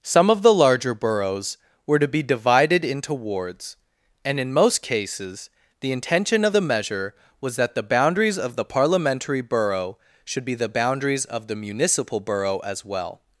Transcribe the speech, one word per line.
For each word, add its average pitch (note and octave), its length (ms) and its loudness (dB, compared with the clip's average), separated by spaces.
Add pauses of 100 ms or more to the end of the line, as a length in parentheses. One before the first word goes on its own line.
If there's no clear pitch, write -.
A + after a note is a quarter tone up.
Some F3+ 260 4
of G#3+ 120 2
the A3 120 8
larger C3 400 4
boroughs G2+ 640 -2 (280)
were D3 140 2
to D3 80 2
be D3 160 -2
divided C3+ 600 4
into C#3 300 -4
wards, G2 640 -8 (480)
and C#3+ 140 -2
in C3 140 -4
most G3 280 4
cases G2 680 -6 (320)
the C3+ 100 -2
intention F#3 540 0
of G#3 120 2
the G#3 80 4
measure G#2+ 540 -4 (260)
was B2+ 160 -6
that B2 180 0
the A#2 80 -2
boundaries E3+ 560 2
of A#2+ 180 -6
the A2 80 -4
Parliamentary C#3+ 760 0
borough G2+ 580 -2 (260)
should - 200 -6
be B2 100 -4
the A#2 140 -2
boundaries C3 560 0
of A2+ 220 -8
the A2 100 -6
municipal G#2+ 640 -2
borough G2 380 -2
as G2 260 -8
well. F#2+ 360 -8 (200)